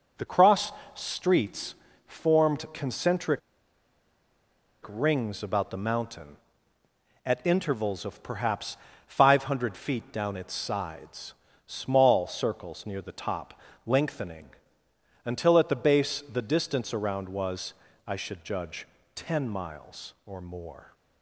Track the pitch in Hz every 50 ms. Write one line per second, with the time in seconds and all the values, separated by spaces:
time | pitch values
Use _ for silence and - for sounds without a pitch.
0 | _ _ _ - 123 - - - 180 202 208 - - - - - - - - -
1 | - - - - - 180 185 156 107 101 - - - - - _ _ _ _ _
2 | _ _ - - - 160 160 156 156 156 147 143 - - - - 147 131 117 -
3 | - 175 180 175 - - 147 - _ _ _ _ _ _ _ _ _ _ _ _
4 | _ _ _ _ _ _ _ _ _ _ _ _ _ _ _ _ - - 101 110
5 | 135 156 156 135 117 107 98 - - 95 104 101 98 - - 95 101 113 117 117
6 | 117 110 - 90 78 73 71 _ _ _ _ _ _ _ _ _ _ _ _ _
7 | _ _ _ _ _ 127 127 - - 175 175 190 - 160 135 107 110 104 98 87
8 | - 101 - - - - 117 98 120 113 104 - - - - - - - - -
9 | _ _ - - 135 135 139 139 - 139 143 123 123 113 98 - - - 135 113
10 | 110 - - 107 104 101 101 92 92 - - - - - 110 101 92 82 78 73
11 | 69 - - - - - - _ _ _ _ _ _ - - - - - 131 135
12 | 135 127 113 95 90 - - - - 113 104 - - 87 80 - - 110 98 98
13 | 92 98 - - - - 98 85 - - - - - - - _ _ 113 123 139
14 | 151 139 - - 104 87 82 80 78 69 - _ _ _ _ _ _ _ _ _
15 | _ _ _ _ _ 123 120 - - 170 170 170 156 - 143 120 - 151 143 147
16 | 135 - - - - - 107 123 117 104 147 165 - - - 131 113 - - 107
17 | 101 104 98 98 95 92 92 98 95 92 92 92 - - - _ - _ _ _
18 | _ - 101 95 - - 104 87 - - 104 92 87 80 - - - _ _ _
19 | _ _ _ - - - 165 151 139 117 101 98 90 82 78 73 - - - -
20 | - - _ _ _ 107 98 92 90 87 90 87 85 82 67 - - - _ _
21 | _ _ _ _